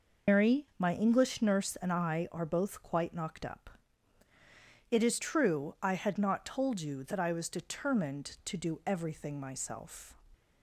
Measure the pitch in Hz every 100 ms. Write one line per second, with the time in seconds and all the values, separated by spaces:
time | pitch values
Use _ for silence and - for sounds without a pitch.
0 | _ _ - 202 220 269 - _ 180 -
1 | 214 233 254 - 214 196 - - 185 175
2 | 170 160 175 170 156 170 196 - - 170
3 | 170 175 160 - 135 - - - _ _
4 | _ _ _ _ - - - - _ 233
5 | 233 - - 330 240 151 147 - 190 190
6 | 214 185 202 185 - - 269 208 151 135
7 | 135 190 170 170 160 147 - - 285 247
8 | 147 143 - - - 180 165 156 - 185
9 | 165 156 147 143 135 131 - 110 - -
10 | - - - - _ _